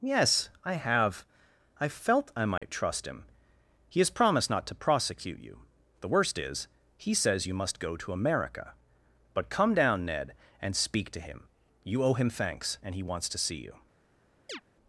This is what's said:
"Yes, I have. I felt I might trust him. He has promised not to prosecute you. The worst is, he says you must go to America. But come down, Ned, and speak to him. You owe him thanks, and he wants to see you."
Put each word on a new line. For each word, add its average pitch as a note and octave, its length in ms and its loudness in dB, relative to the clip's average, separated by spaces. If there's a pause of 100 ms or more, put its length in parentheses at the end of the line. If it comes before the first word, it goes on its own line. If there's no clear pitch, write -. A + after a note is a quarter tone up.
"Yes, B3+ 480 2 (160)
I F#3 80 -2
have. A#2 520 2 (540)
I D3+ 80 0
felt B3 480 2
I A2+ 100 0
might F#2+ 260 -2
trust - 340 -2
him. C2+ 200 -12 (640)
He - 120 -2
has F#3 100 4
promised F#3+ 400 4
not G2+ 180 0
to - 80 -8
prosecute A#2 640 0
you. G#1 220 -18 (400)
The - 60 -8
worst E3 320 2
is, C#2 280 -6 (300)
he - 160 -4
says G2 320 2
you F#2 80 -4
must F#2+ 260 -4
go E2+ 180 -4
to F#2 160 -6
America. G#2 600 0 (600)
But - 160 0
come A3 240 2
down, B2 300 4
Ned, D2 300 -4 (280)
and G2 140 -2
speak - 360 -2
to - 80 -10
him. E2 280 -14 (360)
You A#2+ 200 0
owe C3 120 4
him B2 140 2
thanks, F2+ 520 -4
and F#2 140 -8
he F#2+ 80 -4
wants F2 260 -4
to - 80 -8
see - 200 -4
you." - 240 -14 (1080)